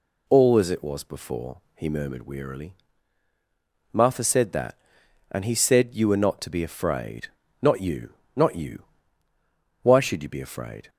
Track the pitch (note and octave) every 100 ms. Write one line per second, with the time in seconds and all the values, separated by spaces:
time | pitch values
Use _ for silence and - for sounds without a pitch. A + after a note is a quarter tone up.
0 | _ _ _ C3+ B2+ A#2 F2 F2+ D2 C#2+
1 | - C#2 - B1 B1 C2 _ _ D#2+ D2+
2 | C#2+ B1+ B1+ C#2 C2+ C2+ D#2+ _ _ _
3 | _ _ _ _ _ _ _ _ _ A2
4 | B2 B2+ A#2 C3 G#2+ D#2+ A#1+ _ _ _
5 | _ _ _ G2 G#2 A#2 - B2 B2 A2
6 | A2 G2+ G2+ - D#2+ E2+ E2 - F2 C2+
7 | A1 A1 - _ _ _ C#3+ - F#2 C2+
8 | A1+ _ _ - D#3 F2 C2+ G1+ _ _
9 | _ _ _ _ _ _ _ _ A#2+ C3
10 | C#3 F2 C#2+ C2+ C2 - A#1 G#1+ -